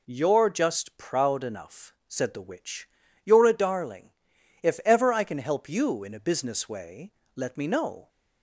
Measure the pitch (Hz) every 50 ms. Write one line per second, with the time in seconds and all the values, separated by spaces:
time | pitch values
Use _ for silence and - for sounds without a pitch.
0 | _ - 123 127 156 180 208 226 226 208 - - 165 170 165 - - - _ -
1 | - - - 127 139 139 139 131 131 123 107 95 - - - - - - _ _
2 | _ _ - - 131 110 - 104 95 92 92 - _ - - - - _ _ _
3 | _ _ _ _ _ 190 220 226 233 233 220 - 202 185 190 185 165 120 98 90
4 | - - _ _ _ _ _ _ _ _ _ _ - 165 - - - 214 233 220
5 | 254 254 233 220 202 - 160 143 117 147 147 131 - - 151 220 294 269 139 104
6 | 98 98 107 107 _ 170 - - - 120 107 - - - 110 98 87 85 90 117
7 | 170 208 _ _ _ _ _ 127 131 123 - - 143 156 226 311 302 147 92 87
8 | - _ _ _ _ _ _ _